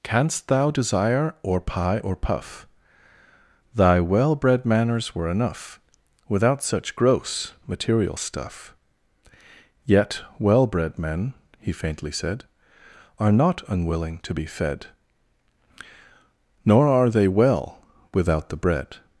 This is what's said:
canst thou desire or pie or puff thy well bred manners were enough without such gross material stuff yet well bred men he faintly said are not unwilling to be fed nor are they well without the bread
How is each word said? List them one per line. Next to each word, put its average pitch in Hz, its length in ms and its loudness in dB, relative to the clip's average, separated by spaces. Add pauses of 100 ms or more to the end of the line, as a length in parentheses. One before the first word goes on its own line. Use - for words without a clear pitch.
canst 131 440 -2
thou 139 240 2
desire 123 720 -2
or 90 180 -2
pie 92 380 -2
or 95 160 -4
puff - 520 -8 (1080)
thy 90 240 6
well 107 360 2
bred 127 300 2
manners 113 480 0
were 85 160 -4
enough 101 500 -6 (520)
without 117 320 0
such - 320 -6
gross - 600 0 (120)
material 98 500 0
stuff - 600 -12 (1120)
yet 101 340 2 (180)
well 113 280 4
bred 82 320 -4
men 85 340 -4 (260)
he 90 140 -6
faintly 76 400 -6
said 95 320 -6 (760)
are 107 100 2
not 143 380 2
unwilling 82 560 -4
to 90 100 -8
be 80 100 -4
fed 78 420 -6 (1800)
nor 117 240 6
are 127 220 4
they 107 180 4
well 101 500 2 (340)
without 82 360 0
the - 80 -6
bread 80 400 -2 (240)